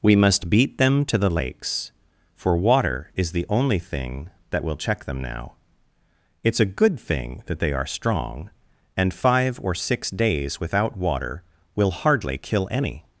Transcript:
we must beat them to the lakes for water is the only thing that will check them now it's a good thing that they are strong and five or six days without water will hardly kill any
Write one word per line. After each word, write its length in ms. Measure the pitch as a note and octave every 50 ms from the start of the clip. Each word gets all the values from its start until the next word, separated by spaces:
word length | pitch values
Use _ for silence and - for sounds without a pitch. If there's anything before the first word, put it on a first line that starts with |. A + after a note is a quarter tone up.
| -
we 120 | G#2+ G#2
must 340 | G2+ G2+ G2 G2 - - E2+
beat 300 | G2+ A2 C3 - - -
them 260 | C3+ C3 C3+ C#3+ C#3+
to 120 | - - G2+
the 100 | G2+ F#2+
lakes 600 | E2+ F2 - C2 - _ - - - - - - _ _ _ _ _ _ _ _ _
for 220 | - - F#2 F2
water 540 | E2+ F2+ A2 B2+ C3+ A2+ D#2 B1+ C2 D#2 - _
is 180 | - F2+ D#2+ E2
the 120 | F2 E2+
only 300 | - G#2+ A#2 C#3 C#3 A2
thing 520 | E2+ - - - C#2 C2 B1 B1+ C2+ D2 F2+ _ _ _ _
that 140 | - E2+ D2+
will 120 | D#2+ D2+
check 300 | D2+ - - G#2+ - -
them 160 | - C2+ C2
now 320 | C2 A#1+ A#1 A1+ A#1+ - - _ _ _ _ _ _ _ _ _ _ _ _ _ _ _ _ _ -
it's 160 | A#2 - -
a 140 | A2+ G2 F#2+
good 260 | - G#3+ A3 E3+ -
thing 440 | - - E2 C2+ A#1 A#1 C2 - -
that 140 | - D#2+ -
they 120 | - D2+
are 140 | C#2 C2 C#2
strong 640 | - - - - A#2 G#2+ D#2+ A#1+ A1 A1+ C2+ E2 - _ _ _ _ _ _ _ _ _
and 160 | - F#2+ F#2+ -
five 460 | - - B2+ B2 B2+ B2+ C3 B2 -
or 140 | A2 F#2+ F2+
six 340 | - - - B2 - - -
days 500 | F#2+ F#2 A2+ A2 F2 D2 C#2 C#2 - -
without 380 | F2 D#2+ - G2+ A2 A2 -
water 460 | F#2+ F2+ F2 C#2+ C2 C2 B1 C2 E2+ _ _ _ _ _ _ _
will 160 | - G#2 F#2+
hardly 480 | F2+ - - D3+ D3 A2+ - C2+ C2+ C2+
kill 280 | - - A2+ G2+ F#2+ -
any 340 | - C3 C#3 E2+ A#1 - _ _ _ _